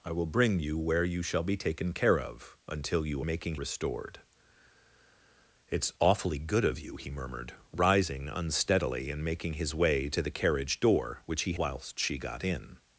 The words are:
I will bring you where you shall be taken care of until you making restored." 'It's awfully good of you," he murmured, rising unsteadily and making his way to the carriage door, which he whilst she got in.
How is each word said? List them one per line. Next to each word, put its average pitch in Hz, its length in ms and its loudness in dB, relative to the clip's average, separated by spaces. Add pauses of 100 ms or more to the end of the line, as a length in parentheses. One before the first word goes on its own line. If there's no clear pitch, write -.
I 85 80 -6
will 85 140 0
bring 101 340 4
you 78 200 0
where 80 240 2
you 87 180 0
shall 85 220 0
be 98 120 0
taken 87 380 -2
care 101 260 4
of 58 380 -10 (100)
until 78 380 -2
you 71 200 -2
making 80 300 -2
restored." - 640 -6 (1500)
'It's - 300 -2
awfully 90 400 4
good 92 260 2
of 69 140 2
you," - 180 -10
he - 140 -10
murmured, 62 440 -8 (180)
rising 85 560 4
unsteadily 73 840 0
and 73 140 -4
making 82 300 -2
his 76 200 -4
way 76 360 4
to 82 120 0
the 76 140 -4
carriage 71 440 0
door, 67 460 2
which 80 160 -4
he 87 140 -2
whilst 69 420 -4
she 71 200 -4
got 65 260 -8
in. 62 340 -4 (200)